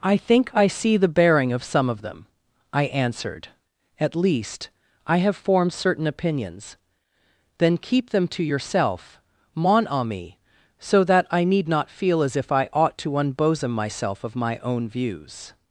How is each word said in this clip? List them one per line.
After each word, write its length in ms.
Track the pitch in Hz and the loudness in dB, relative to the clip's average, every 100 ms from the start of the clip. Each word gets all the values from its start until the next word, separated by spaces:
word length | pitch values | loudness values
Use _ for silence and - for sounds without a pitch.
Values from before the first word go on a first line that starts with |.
"I 140 | 190 202 | 2 0
think 320 | - 240 247 | 4 2 4
I 100 | 220 | 2
see 320 | 202 - 226 214 | 2 2 0 2
the 140 | 185 | 2
bearing 420 | 156 170 156 127 | 4 4 4 2
of 100 | 123 | -2
some 240 | - 156 127 | -2 0 0
of 140 | 110 | -4
them," 240 | 104 82 - _ _ _ _ | -10 -14 -20 _ _ _ _
I 120 | 143 | -4
answered; 640 | 143 139 123 - 107 80 - _ _ _ _ _ | -2 -2 -2 -4 -10 -10 -18 _ _ _ _ _
"at 160 | 156 | -4
least, 560 | 165 185 135 104 - - _ _ _ | 0 0 0 -6 -14 -16 _ _ _
I 120 | - 175 | -2 2
have 180 | 202 | 2
formed 380 | 190 - 190 175 | -2 2 2 2
certain 340 | - 185 165 156 | 0 -2 0 -4
opinions." 680 | - 170 147 98 87 - - _ _ _ _ _ _ _ _ | -2 -4 -4 -6 -12 -20 -20 _ _ _ _ _ _ _ _
"Then 180 | 170 170 | 2 2
keep 320 | - 254 247 | 0 -2 0
them 180 | 202 180 | -2 0
to 120 | - | -2
yourself, 800 | 156 139 - 190 123 90 - _ _ _ _ | -2 -2 0 0 0 -2 -12 _ _ _ _
mon 320 | - 170 220 | -2 2 2
ami, 540 | 220 139 117 98 87 _ _ _ _ _ | 2 -4 -4 -6 -10 _ _ _ _ _
so 240 | - 202 | 2 2
that 240 | 185 185 - | 6 2 4
I 140 | 175 | 0
need 240 | 175 196 160 | 2 2 2
not 240 | 156 - | -2 -2
feel 320 | - 185 165 | -4 0 0
as 120 | 139 | 0
if 160 | 139 - | -2 0
I 160 | 135 131 | 0 0
ought 240 | 151 156 - | 0 0 0
to 200 | 156 143 | -4 -2
unbosom 520 | 143 131 156 160 127 | -2 0 0 0 -4
myself 540 | 113 107 - 107 98 | -4 -6 -4 -6 -6
of 120 | 117 | -8
my 220 | 120 117 113 | -4 -4 -4
own 300 | 123 120 117 | -6 -6 -6
views." 640 | 127 123 85 76 - - _ _ | -6 -6 -8 -14 -18 -20 _ _